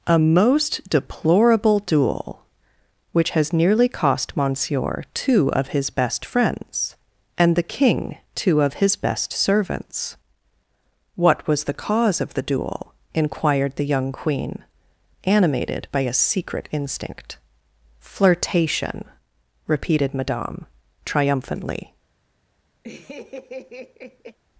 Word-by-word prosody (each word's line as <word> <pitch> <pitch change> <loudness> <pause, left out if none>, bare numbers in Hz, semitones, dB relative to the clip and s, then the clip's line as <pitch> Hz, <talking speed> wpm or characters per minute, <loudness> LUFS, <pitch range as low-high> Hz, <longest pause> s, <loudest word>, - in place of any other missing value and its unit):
"A 170 -1 +5
most 195 - +3
deplorable 210 - +3
duel, 155 -8 -1 0.7
which 165 -1 +2
has 155 +1 0
nearly 200 +9 +4
cost 140 - -1
Monsieur 135 -1 -1
two 225 - +2
of 135 +1 -1
his 140 -2 -1
best 125 -3 -1
friends, - - -1 0.4
and 170 -1 +5
the 175 - +2
king 260 +9 0 0.2
two 160 -7 +2
of 140 -1 +1
his 200 0 +3
best - - -2
servants." 200 0 -1 1.0
"What 175 -2 +3
was 150 -1 +1
the 145 - -2
cause 215 -1 0
of - - -5
the - - -2
duel?" - - -5 0.2
inquired 145 -2 0
the 145 - -2
young 135 -2 -1
queen, 140 +1 -5 0.6
animated 185 -9 +1
by 140 - 0
a 125 -3 -2
secret 185 - +1
instinct. 140 -3 -7 0.6
"Flirtation," 175 - +1 0.6
repeated 150 -2 0
Madame, 130 -2 -5 0.4
triumphantly. 140 -2 -2
155 Hz, 100 wpm, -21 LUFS, 140-190 Hz, 1.0 s, A